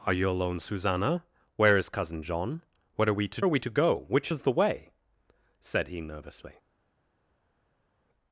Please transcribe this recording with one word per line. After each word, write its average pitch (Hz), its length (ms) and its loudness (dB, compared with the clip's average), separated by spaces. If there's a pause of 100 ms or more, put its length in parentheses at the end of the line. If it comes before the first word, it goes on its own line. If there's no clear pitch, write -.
"Are 98 100 2
you 92 140 2
alone, 90 320 0
Susanna? 98 640 0 (340)
where 104 200 6
is 92 100 0
cousin 80 360 -4
John? 90 400 -4 (320)
what 107 120 2
are 107 60 2
we 101 140 0
to - 140 -6
are 190 60 2
we 151 100 2
to 123 120 -4
go? 117 360 2
which 123 260 0
is 151 120 -4
the 135 100 2
way?" 180 380 0 (680)
said - 300 -2
he 85 140 -6
nervously. 76 500 -12 (1800)